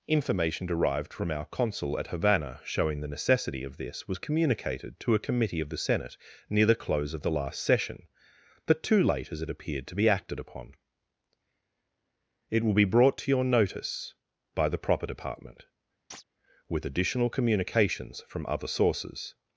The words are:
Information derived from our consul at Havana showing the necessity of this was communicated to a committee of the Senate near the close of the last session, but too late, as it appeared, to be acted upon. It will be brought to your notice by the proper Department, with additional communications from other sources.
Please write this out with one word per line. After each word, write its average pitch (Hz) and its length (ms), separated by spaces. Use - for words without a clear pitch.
Information 98 580
derived 78 480
from 90 180
our 76 140
consul 85 520
at 67 100
Havana 85 560
showing 78 380
the 73 60
necessity 73 560
of 69 140
this - 300
was 92 100
communicated 120 840
to 113 120
a 107 60
committee 120 400
of 73 100
the 78 80
Senate 78 400
near 107 160
the 110 100
close 73 380
of 76 80
the 87 100
last 71 300
session, - 460
but - 180
too 208 200
late, 73 300
as 76 80
it 76 100
appeared, 71 360
to - 80
be 107 140
acted 90 300
upon. 62 340
It 113 140
will 110 100
be 104 120
brought 120 340
to - 120
your 127 140
notice - 680
by 78 140
the 76 100
proper - 280
Department, - 580
with 78 160
additional 90 440
communications 104 960
from 80 180
other - 220
sources. - 680